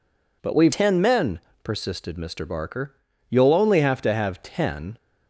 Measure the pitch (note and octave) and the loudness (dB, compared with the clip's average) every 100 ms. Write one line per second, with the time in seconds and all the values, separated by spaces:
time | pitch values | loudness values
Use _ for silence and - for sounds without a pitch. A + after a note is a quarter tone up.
0 | _ _ _ _ - - D#3+ - G#3 F3+ | _ _ _ _ -2 4 4 4 2 4
1 | G3+ B3 C3+ E2 _ _ - G#2+ - F#2 | 2 2 0 -6 _ _ -8 -6 -6 -8
2 | - E2+ D#2+ - E2 E2 D#2 B2+ C#3+ _ | -10 -10 -10 -10 -8 -8 -8 -8 -10 _
3 | _ _ _ A#2+ C3 E3+ G#3+ F#3 C#3+ C3 | _ _ _ 4 4 4 4 4 2 0
4 | A2+ G#2+ G2+ F#2 - - C#3 C#2+ E2 A2+ | -2 0 -2 -6 -12 -4 -4 -4 -10 -12
5 | _ _ | _ _